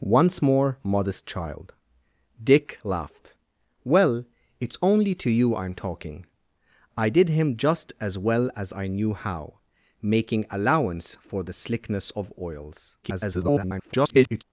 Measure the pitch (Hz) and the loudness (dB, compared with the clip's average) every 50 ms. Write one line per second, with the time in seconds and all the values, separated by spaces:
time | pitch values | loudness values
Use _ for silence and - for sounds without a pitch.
0 | - 98 107 131 165 180 - - 147 135 135 135 139 135 127 _ - 98 98 101 | 0 4 4 6 6 4 2 2 2 4 4 4 2 0 -2 _ -2 0 0 0
1 | 95 98 92 - _ - - 95 85 78 - - - - _ _ _ _ _ _ | 0 0 -4 -6 _ -10 -8 -8 -8 -8 -10 -12 -14 -20 _ _ _ _ _ _
2 | _ _ _ _ _ _ _ - 113 123 139 151 147 - - - - 104 92 87 | _ _ _ _ _ _ _ -6 4 6 6 6 6 -2 -18 -10 -6 -4 -4 -4
3 | 80 - _ _ _ - _ _ _ _ _ _ _ _ _ _ _ 123 147 185 | -4 -8 _ _ _ -20 _ _ _ _ _ _ _ _ _ _ _ 2 4 4
4 | 196 143 117 120 123 _ _ _ _ _ _ _ 131 - - - - 190 208 214 | 4 4 2 -2 -6 _ _ _ _ _ _ _ -6 -6 -2 0 2 4 4 4
5 | 208 202 185 - - 120 113 117 123 120 113 - 92 92 92 - - 95 85 - | 4 2 -2 -2 0 0 2 4 4 2 2 -2 -4 -6 -8 -6 -6 -8 -8 -6
6 | - 78 73 - 92 _ _ _ _ _ _ _ _ _ _ _ _ _ _ 120 | -10 -12 -12 -12 -16 _ _ _ _ _ _ _ _ _ _ _ _ _ _ -2
7 | 110 110 113 165 185 165 151 160 160 151 120 107 135 147 165 - - - - _ | -2 4 4 4 4 4 2 0 0 0 0 0 0 0 0 0 -6 -14 -10 _
8 | 107 101 90 98 95 110 113 120 123 127 - 104 98 92 - 95 98 95 95 98 | -6 -6 -4 -2 0 0 2 2 0 -2 -4 -8 -8 -8 -6 -6 -6 -4 -2 -2
9 | 107 107 104 - - 107 92 80 73 - _ _ _ _ _ _ _ _ _ _ | -2 -2 -2 -4 -6 -8 -8 -8 -10 -12 _ _ _ _ _ _ _ _ _ _
10 | - 104 110 113 113 - 120 107 104 - - 98 101 123 151 165 135 95 85 85 | -2 2 2 2 2 0 -2 -2 -2 -2 -4 -2 0 2 2 2 2 0 -4 -6
11 | - - - - _ - - 95 87 90 90 - - - 117 110 - - 104 98 | -8 -10 -12 -14 _ -8 -6 -6 -6 -4 -6 -6 -4 -4 -4 -6 -4 -4 -4 -4
12 | - - - 107 98 98 - - 92 85 78 71 73 76 76 - - - - _ | -4 -6 -6 -8 -8 -8 -10 -10 -10 -10 -8 -10 -12 -14 -14 -16 -16 -16 -18 _
13 | _ - 98 92 107 101 87 90 85 - 143 143 98 92 92 95 - - - 127 | _ -6 -6 -4 -4 -4 -4 0 2 2 2 2 0 -2 -6 -8 -8 -4 0 2
14 | 139 151 - 135 131 - 113 101 - _ | 2 4 4 4 4 4 0 -8 -6 _